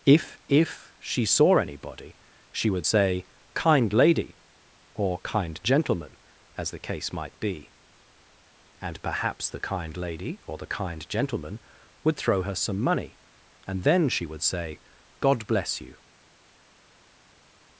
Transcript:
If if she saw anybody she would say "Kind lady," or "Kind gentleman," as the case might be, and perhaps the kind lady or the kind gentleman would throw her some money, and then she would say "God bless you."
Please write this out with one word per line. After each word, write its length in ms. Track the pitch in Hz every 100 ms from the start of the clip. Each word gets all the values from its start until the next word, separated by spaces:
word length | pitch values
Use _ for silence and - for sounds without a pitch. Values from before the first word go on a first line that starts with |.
If 340 | - 156 - - -
if 460 | 143 165 - - -
she 260 | - -
saw 320 | 110 - 160 170
anybody 580 | 98 71 71 - 71 - - - _
she 180 | - 113
would 180 | 92
say 400 | - 107 98 92 - _ _
"Kind 380 | - 160 147 113
lady," 440 | 107 160 135 - - _ _ _ _ _
or 240 | - 98 87
"Kind 400 | - 107 85 78
gentleman," 540 | - 139 156 95 71 - _ _ _ -
as 140 | 87
the 80 | 82
case 340 | - 85 -
might 260 | 80 76 -
be, 320 | 107 82 - _ _ _ _ _ _ _ _ _ _ _
and 220 | 90 82
perhaps 460 | - 78 87 - -
the 120 | -
kind 360 | - 95 80 87
lady 420 | 87 82 101 196 -
or 100 | 80
the 100 | 82
kind 400 | - 92 80 -
gentleman 500 | 104 139 98 73 107 - - - _
would 120 | 156 156
throw 260 | - 98
her 120 | 92
some 240 | 95 - 98
money, 380 | 139 165 73 - _ _ _ _ -
and 160 | 95
then 240 | 101 180 147
she 180 | -
would 180 | 80 78
say 360 | - 90 82 78 _ - _ _
"God 280 | 135 127 104
bless 320 | 107 90 -
you." 180 | 62 - _ _ _ _ _ _ _ _ _ _ _ _ _ _ _ _ _